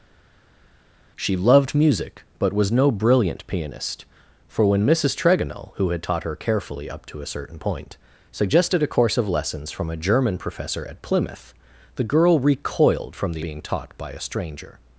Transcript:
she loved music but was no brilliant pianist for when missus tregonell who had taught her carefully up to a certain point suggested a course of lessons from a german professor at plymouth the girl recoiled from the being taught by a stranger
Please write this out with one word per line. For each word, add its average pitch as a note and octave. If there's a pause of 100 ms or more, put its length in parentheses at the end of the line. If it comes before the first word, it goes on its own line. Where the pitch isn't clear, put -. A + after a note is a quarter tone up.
(1160)
she F#2+
loved B2+
music C#3+ (140)
but F#2+
was G2+
no C3
brilliant G#2+
pianist - (420)
for -
when G2+
missus C#3+
tregonell A#2+
who F#2
had E2+
taught E2+
her D#2+
carefully D2
up -
to D2+
a D2
certain D2+
point - (340)
suggested D3+
a -
course A#2
of G#2+
lessons D2+
from E2
a D#2+
german G2
professor -
at -
plymouth - (420)
the B2
girl D#3
recoiled C3
from F2+
the D#2+
being D#2
taught -
by D2
a C#2
stranger E2+ (180)